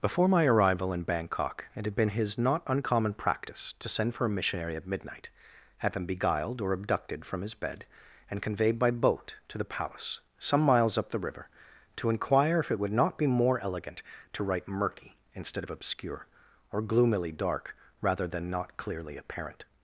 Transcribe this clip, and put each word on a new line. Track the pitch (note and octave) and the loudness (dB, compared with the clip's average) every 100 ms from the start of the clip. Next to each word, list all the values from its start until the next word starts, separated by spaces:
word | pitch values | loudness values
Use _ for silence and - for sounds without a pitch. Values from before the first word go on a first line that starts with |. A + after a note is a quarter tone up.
Before | G#2 - F#3 | 0 4 4
my | F#3 | 6
arrival | D#3 A2+ F#2+ F2+ F#2 | 6 6 6 4 0
in | F2 | -2
Bangkok | E2+ E2+ E2 - C#2 - - | -2 -2 -2 -4 -4 -6 -12
it | - | -6
had | G#2 | -4
been | G#2 G#2+ | 0 0
his | G#2 G#2 | 2 -2
not | A2+ A#2+ D#3+ | 0 0 0
uncommon | - C3+ - A#2+ A2 | -2 -2 2 2 2
practice | G#2 - - - - - - | 0 -2 -2 -6 -10 -12 -8
to | - | 0
send | - A2 | 2 2
for | - | 0
a | A#2 | -2
missionary | G2 - F2+ E2+ | 0 -2 -2 -4
at | D#2+ F2 | -6 -4
midnight, | F#2+ D2 - - _ - - - _ | -6 -6 -14 -18 _ -20 -20 -20 _
have | G#2 | -2
him | - F2+ | -2 -4
beguiled | F#2 F#2+ D#2 E2 B2 | 0 0 0 -2 -4
or | F#2+ | -2
abducted | F#2+ G#2 G2+ - D#2 | -2 0 -2 -2 -10
from | - F2+ | -6 -6
his | G#2 | -6
bed, | - D#2+ D2 - - - - - | -6 -8 -8 -16 -20 -20 -20 -10
and | G2+ | -6
conveyed | A2 G2+ A2 A2+ | -4 2 2 4
by | A#2+ | 2
boat | A#2+ B2 E2 - - - | 4 2 2 -6 -20 -12
to | G#2+ | -8
the | G#2 | -6
palace, | - D#2+ - - - _ _ | -4 -6 -6 -10 -10 _ _
some | - C#3+ | 0 4
miles | D3+ B2 A2+ A2 | 6 6 6 2
up | - | -2
the | G#2+ | -4
river, | E2+ - - - - - _ - | -4 -8 -18 -20 -20 -20 _ -4
to | A2+ | 0
inquire | A2+ - C3+ D3+ E3+ | 0 4 4 4 2
if | - | 0
it | G#2+ | 0
would | G2+ | 2
not | A2 D#3 - | 2 2 2
be | D3 | 2
more | B2 B2 B2+ | 4 4 2
elegant | G2 F2+ - - - - - | -2 -4 -6 -12 -16 -20 -12
to | - | -4
write | G2 F#2 - | -2 -2 -2
murky | G2 G2+ - - _ _ | -2 -2 -2 -20 _ _
instead | F#2 E2+ G2 | -8 -6 -6
of | F2+ | -8
obscure, | D#2+ - - F2 C#2 - _ _ _ _ | -8 -6 -6 -8 -8 -12 _ _ _ _
or | G#2 | -6
gloomily | A2 A2+ A#2+ G2+ F2 | 2 4 4 2 -2
dark | D#2 F#2 C#2+ - - - _ | -2 -2 -2 -6 -20 -20 _
rather | G2+ F#2 F2+ | 0 0 -2
than | F2 F2 | -2 -4
not | F2+ F2+ - | -4 -4 -8
clearly | - E2 D#2 C#2 | -8 -6 -8 -12
apparent. | - - D#2 - - _ | -10 -8 -10 -10 -20 _